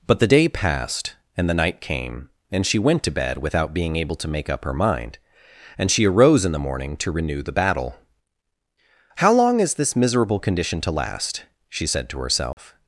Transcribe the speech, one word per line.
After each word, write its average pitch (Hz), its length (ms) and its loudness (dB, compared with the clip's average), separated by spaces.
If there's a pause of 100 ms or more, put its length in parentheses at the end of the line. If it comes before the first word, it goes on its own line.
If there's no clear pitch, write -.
But 110 120 2
the 117 80 4
day 147 240 6
passed, - 640 -4 (220)
and 87 120 0
the 85 60 0
night 85 260 0
came, 62 480 -8 (220)
and 98 140 -2
she - 140 0
went 143 240 2
to - 80 -2
bed 64 280 -4
without 78 340 -2
being 82 240 -2
able 82 200 -4
to - 100 -8
make 76 220 -4
up 69 160 -6
her 69 80 -4
mind, 67 460 -2 (580)
and 95 140 0
she 110 160 2
arose 113 380 6
in 87 80 0
the 76 60 -2
morning 69 380 -6
to - 140 -4
renew 76 320 -2
the 69 100 -8
battle. 85 440 -2 (1200)
"How 196 160 6
long 240 260 4
is 190 160 2
this - 220 -2
miserable 117 420 2
condition 87 420 0
to 90 100 -2
last?" - 520 -6 (260)
she - 160 -4
said 65 260 -2
to 67 80 -8
herself. 64 560 -4 (120)